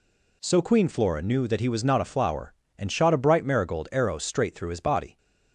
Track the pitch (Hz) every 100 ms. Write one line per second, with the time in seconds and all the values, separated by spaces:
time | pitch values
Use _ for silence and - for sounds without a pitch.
0 | _ _ _ _ - 180 165 233 170 -
1 | 101 78 90 131 120 110 123 113 127 131
2 | 87 135 104 76 - _ _ - 98 -
3 | 165 151 135 165 127 131 85 82 76 135
4 | 113 78 - - 101 - 85 85 151 120
5 | 71 _ _ _ _